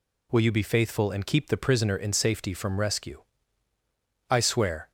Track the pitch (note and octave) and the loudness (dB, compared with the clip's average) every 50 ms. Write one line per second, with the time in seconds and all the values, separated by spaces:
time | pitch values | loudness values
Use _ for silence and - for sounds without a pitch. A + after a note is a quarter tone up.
0 | _ _ _ _ _ _ - A#2 A2+ A#2 G#2+ A2 G2 - - A#2 A2+ - - - | _ _ _ _ _ _ 2 4 4 4 2 0 0 2 2 2 2 2 0 0
1 | G#2+ G2+ F#2+ G2+ G2 - - D3 - - A2 F#2+ - - C3 A2+ A2+ G#2 G2 F#2 | 0 0 0 -4 -4 0 0 0 2 0 -4 -2 2 0 2 2 2 0 -2 -2
2 | G2+ G#2 G2 - - A2+ A2 - - G2+ F2+ - - G2+ F#2+ G2 G#2 G#2 - - | -2 -2 -2 0 0 0 -2 -2 -4 -8 -8 -6 -6 -4 -2 -2 -2 -2 -4 -6
3 | - - C#2+ - _ _ _ _ _ _ _ _ _ _ _ _ _ _ _ _ | -8 -12 -16 -16 _ _ _ _ _ _ _ _ _ _ _ _ _ _ _ _
4 | _ _ _ _ _ _ C3 A#2+ A2+ - - B2 G#2+ F2+ E2 D#2 - _ | _ _ _ _ _ _ 0 2 2 2 0 0 0 0 -2 -6 -10 _